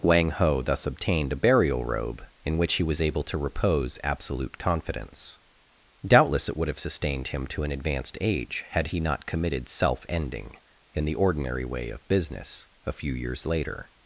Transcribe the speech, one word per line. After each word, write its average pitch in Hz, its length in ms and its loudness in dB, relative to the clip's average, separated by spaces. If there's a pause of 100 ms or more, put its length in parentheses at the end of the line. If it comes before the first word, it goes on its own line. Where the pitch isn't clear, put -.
Wang 85 280 6
Ho 76 300 4
thus 67 260 0
obtained 71 460 0
a - 20 -2
burial 73 500 4
robe 58 380 -4 (200)
in 78 140 0
which 85 180 2
he - 80 0
was 80 180 0
able 78 220 0
to - 140 -4
repose 71 680 0
absolute 69 540 -4
confidence. - 800 -2 (680)
Doubtless 110 440 6
it - 80 -4
would 78 100 0
have 73 120 -4
sustained 69 480 -2
him 67 200 -4
to - 160 -4
an 73 80 -2
advanced 69 480 -4
age 87 500 -2
had 80 180 -2
he 87 120 -2
not 80 280 -2
committed 78 420 -2
self - 400 2
ending, 62 480 -4 (360)
in 78 120 0
the 78 100 0
ordinary 69 500 0
way 62 240 -4
of 55 180 -12
business, - 600 0 (180)
a - 60 -2
few 73 220 -4
years 62 320 -4
later. - 460 -2 (140)